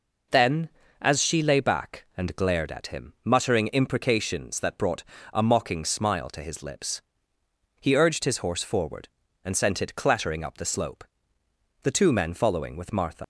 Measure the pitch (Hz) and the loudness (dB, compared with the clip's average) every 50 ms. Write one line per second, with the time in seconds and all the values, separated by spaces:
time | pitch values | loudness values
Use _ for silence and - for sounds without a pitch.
0 | _ _ _ _ _ _ - 135 123 127 147 160 165 - _ _ _ _ _ _ | _ _ _ _ _ _ 4 6 6 6 4 0 -4 -6 _ _ _ _ _ _
1 | - 143 147 131 - - - 165 151 151 143 139 - 113 95 69 - - - - | 2 2 2 2 2 2 2 2 4 4 2 4 4 2 0 0 -4 -10 -16 -20
2 | _ _ _ - 92 87 - - 95 92 87 82 78 76 67 60 - - - 67 | _ _ _ -4 -4 -4 -2 0 0 2 2 0 -2 -4 -8 -12 -10 -10 -10 -10
3 | 62 - _ _ _ 110 123 127 - - 123 110 107 113 - 135 131 - - 120 | -12 -14 _ _ _ 2 2 2 4 4 2 2 2 2 2 0 0 0 -2 -2
4 | - 135 117 107 - - 92 78 64 58 - - - 87 - - 107 90 82 - | 0 0 0 0 0 -4 -6 -6 -8 -8 -8 -4 -4 -4 -2 -2 -2 -2 -2 -4
5 | - - - - - - - 107 110 113 120 113 - - 92 82 80 - - - | -10 -18 -20 -20 -20 -6 -2 0 4 4 4 4 2 -2 -6 -4 -2 -4 -4 0
6 | 107 107 98 82 62 65 - 78 73 80 73 - 73 71 67 _ - - - - | 0 0 0 -2 -4 -8 -12 -10 -10 -10 -10 -10 -10 -12 -12 _ -8 -8 -8 -8
7 | _ _ _ _ _ _ _ _ _ _ _ _ _ _ _ _ - 135 135 135 | _ _ _ _ _ _ _ _ _ _ _ _ _ _ _ _ 0 2 4 6
8 | 165 170 151 - - 139 117 - - 90 87 - - - - 98 82 71 - 50 | 4 4 2 0 -2 -2 -2 -2 -2 -4 -4 -4 -4 -2 -2 -2 -2 -2 -6 -12
9 | - _ _ _ _ _ _ _ _ 92 95 - 123 104 98 - 101 - - - | -14 _ _ _ _ _ _ _ _ -4 -2 0 0 0 0 -2 -4 -6 -6 -2
10 | - 143 123 107 - 82 78 80 78 69 _ - 85 - - 101 85 71 - _ | 0 2 2 2 0 -4 -4 -4 -6 -8 _ -8 -6 -4 -4 -4 -4 -6 -8 _
11 | - _ _ _ _ _ _ _ _ _ _ _ _ _ _ _ _ 143 - - | -20 _ _ _ _ _ _ _ _ _ _ _ _ _ _ _ _ -2 2 4
12 | 202 175 127 101 82 80 87 - 120 110 90 82 71 60 65 82 87 - - 101 | 4 4 4 2 0 -2 0 2 2 2 2 0 -4 -6 -8 -10 -8 -2 -2 -2
13 | 87 80 - - - | -2 -2 -4 -10 -14